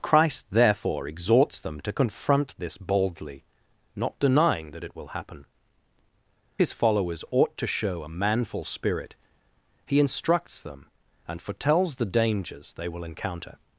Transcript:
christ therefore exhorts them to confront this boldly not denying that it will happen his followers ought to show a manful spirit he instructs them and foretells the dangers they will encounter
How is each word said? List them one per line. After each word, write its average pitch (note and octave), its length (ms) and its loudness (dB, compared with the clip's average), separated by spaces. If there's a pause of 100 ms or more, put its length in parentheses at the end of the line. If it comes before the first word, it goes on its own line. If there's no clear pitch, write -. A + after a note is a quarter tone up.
christ - 500 2
therefore F#2+ 560 4
exhorts F2 520 2
them D#2 220 -6
to G#2+ 120 -6
confront C#3+ 640 0
this E2+ 200 -6
boldly F2 680 -2 (520)
not - 240 -4
denying B2+ 520 2
that D#2+ 120 -10
it E2+ 120 -12
will D2+ 140 -12
happen D2+ 360 -10 (1120)
his - 160 0
followers G2+ 580 0
ought C3 280 2
to A2+ 80 -4
show F#2 360 -2
a D2+ 60 -10
manful G2+ 560 0
spirit - 520 -4 (680)
he C#3+ 160 2
instructs - 600 0
them C#2 260 -14 (420)
and E2+ 140 -6
foretells D3+ 540 0
the A#2+ 100 -2
dangers G#2 720 -2
they E2+ 120 -6
will E2+ 140 -8
encounter E2+ 540 -8 (220)